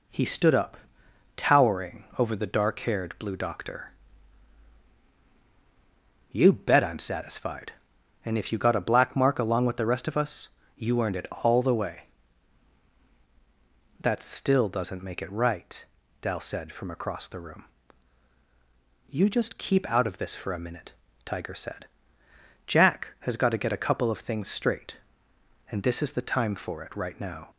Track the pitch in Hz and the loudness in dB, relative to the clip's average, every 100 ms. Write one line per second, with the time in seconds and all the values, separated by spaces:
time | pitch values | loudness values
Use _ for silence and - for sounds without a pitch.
0 | _ - 131 - 165 127 90 - - _ | _ -2 -2 4 6 6 0 -10 -20 _
1 | - _ _ - - 143 123 92 90 - | -20 _ _ -6 6 8 8 4 -6 -12
2 | - - 113 107 101 110 104 - - 101 | -10 -2 0 0 0 2 0 0 -2 -2
3 | 90 - 104 92 90 82 - 90 - - | -4 -6 -6 -4 -4 -6 -10 -12 -14 -20
4 | - - - - - - - - _ _ | -20 -20 -20 -20 -20 -20 -20 -20 _ _
5 | _ _ _ _ _ _ _ _ _ _ | _ _ _ _ _ _ _ _ _ _
6 | _ _ _ 104 170 120 - 135 87 82 | _ _ _ 6 6 6 4 4 4 -2
7 | - 87 - - - 71 - - _ _ | -2 -2 -6 -8 -6 -8 -14 -20 _ _
8 | _ _ 117 110 - 110 120 110 90 120 | _ _ -2 -2 -2 2 2 2 4 4
9 | 127 135 131 135 113 117 123 117 113 127 | 4 4 2 2 0 2 2 0 0 0
10 | - 151 147 - - _ _ _ 113 120 | -2 -2 -2 -4 -8 _ _ _ -2 0
11 | 110 92 - - 117 120 127 117 95 82 | 0 -2 -8 0 4 4 2 0 -2 -8
12 | - _ _ _ _ _ _ _ _ _ | -20 _ _ _ _ _ _ _ _ _
13 | _ _ _ _ _ _ _ _ _ _ | _ _ _ _ _ _ _ _ _ _
14 | 120 107 - - - 135 107 95 90 92 | -2 -2 -2 0 4 4 2 -2 -4 -6
15 | 95 87 92 104 123 92 - - - _ | -8 -8 -6 0 0 0 -8 -12 -12 _
16 | _ _ 104 87 - 92 80 - 90 82 | _ _ -4 -4 -4 -4 -8 -10 -10 -6
17 | - 85 - 92 82 92 - _ _ _ | -6 -6 -8 -8 -12 -16 -20 _ _ _
18 | _ _ _ _ _ _ _ _ _ _ | _ _ _ _ _ _ _ _ _ _
19 | _ 135 202 127 113 - - 190 - 117 | _ 0 2 2 -2 -6 0 0 2 0
20 | 117 92 92 - 98 87 85 82 - _ | 0 -2 -4 -4 -4 -6 -8 -12 -16 _
21 | _ _ - 95 87 95 - - - _ | _ _ -8 -6 -4 -6 -6 -10 -20 _
22 | _ _ _ - - _ - 147 180 - | _ _ _ -20 -20 _ 0 4 4 2
23 | - - - 110 123 110 117 101 - 135 | -14 -8 -4 0 0 0 -2 -2 0 0
24 | 120 107 - 110 98 - - 98 - - | 0 -2 -4 -6 -4 -2 -2 -2 -10 -20
25 | _ _ _ _ _ _ - 104 123 - | _ _ _ _ _ _ -8 -2 0 0
26 | 143 - - 131 110 98 - 80 85 101 | 0 -2 -2 -2 0 -4 -6 -8 -8 -6
27 | 90 - 98 78 82 | -8 -6 -10 -10 -14